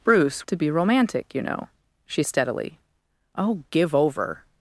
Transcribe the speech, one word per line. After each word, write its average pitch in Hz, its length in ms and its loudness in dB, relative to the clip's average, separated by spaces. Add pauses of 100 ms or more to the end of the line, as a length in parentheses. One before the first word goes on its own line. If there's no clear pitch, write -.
'Bruce 175 440 2
to 185 100 -4
be 156 120 0
romantic, 202 640 0
you 131 80 -4
know,' - 280 -6 (360)
she - 220 -2
steadily. - 540 -4 (560)
'Oh, 190 340 -2
give 160 240 2
over!' 139 500 0 (160)